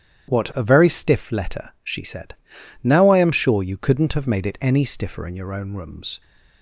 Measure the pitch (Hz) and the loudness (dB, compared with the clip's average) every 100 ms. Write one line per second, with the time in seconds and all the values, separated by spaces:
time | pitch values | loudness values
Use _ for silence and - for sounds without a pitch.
0 | _ _ - 117 107 135 107 139 170 - | _ _ -2 -2 -2 -6 4 6 6 2
1 | - 127 - 104 95 - - _ - - | 0 0 0 -4 -4 -8 -14 _ -12 -10
2 | 95 90 - - _ - - - 120 156 | -10 -10 -16 -20 _ -20 -20 -6 2 6
3 | 196 190 175 - - 104 92 101 - 131 | 6 6 4 2 0 0 -2 -4 0 0
4 | 156 151 135 101 98 - 135 135 135 - | 0 -2 -2 -2 -2 -4 0 0 0 -4
5 | 104 - 87 92 92 98 98 101 85 80 | -6 -8 -10 -10 -8 -8 -8 -10 -12 -12
6 | 82 - _ _ _ _ | -12 -12 _ _ _ _